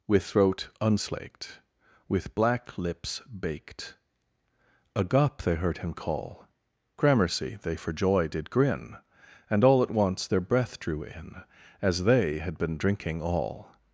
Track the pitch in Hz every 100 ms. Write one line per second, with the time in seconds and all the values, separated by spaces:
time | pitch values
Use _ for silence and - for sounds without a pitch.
0 | - 101 - 107 98 95 - _ 110 104
1 | - - - _ - - _ _ _ _
2 | _ 95 - - 113 123 - - 87 -
3 | - - - 101 87 76 - - - -
4 | _ _ _ _ _ _ _ _ _ 110
5 | 92 131 147 - - 82 87 78 85 78
6 | - 78 50 - - _ _ _ _ -
7 | 147 127 87 - 65 107 85 80 - 80
8 | 95 95 80 82 78 120 139 73 58 -
9 | _ _ - - _ 107 127 135 127 107
10 | 98 92 - 95 90 123 120 - - 78
11 | - 85 82 92 - _ - _ 98 90
12 | 92 127 85 78 85 78 82 78 95 101
13 | 85 80 82 87 55 - - _ _